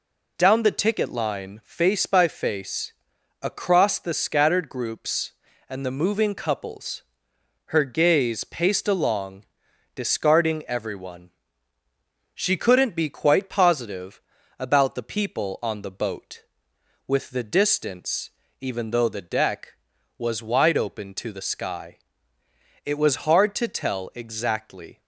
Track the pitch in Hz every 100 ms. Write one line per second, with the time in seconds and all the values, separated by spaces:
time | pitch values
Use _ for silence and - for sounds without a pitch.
0 | _ _ _ - 180 226 214 - 214 220
1 | 139 117 110 101 98 104 _ - 175 214
2 | - 185 170 - 120 101 95 - - _
3 | _ _ _ _ - - - 180 202 -
4 | 175 156 - 147 151 180 151 127 117 113
5 | - - - _ _ _ _ 131 135 131
6 | 180 208 214 196 - 139 95 - - -
7 | _ _ _ _ _ _ _ 160 135 131
8 | 170 160 120 110 - - 175 202 - 190
9 | 135 104 98 98 _ _ _ _ _ -
10 | 120 - 156 160 160 156 - 123 110 101
11 | 92 87 90 _ _ _ _ _ _ _
12 | _ _ _ - - 185 - 254 262 165
13 | 156 - 147 160 - - 180 147 110 95
14 | 92 - _ _ _ _ 131 143 135 -
15 | - 208 208 - 98 95 117 107 98 95
16 | 104 90 _ - _ _ _ _ _ _
17 | - 135 - 127 107 175 208 - 107 92
18 | - - - _ _ _ 131 117 113 120
19 | 117 101 87 127 147 101 - _ _ _
20 | _ _ 117 110 110 123 160 147 107 -
21 | 98 95 117 95 - - 101 87 85 -
22 | _ _ _ _ _ _ _ _ - 147
23 | 151 - 156 170 208 - 233 - 135 98
24 | 95 120 113 110 117 107 _ 95 85 87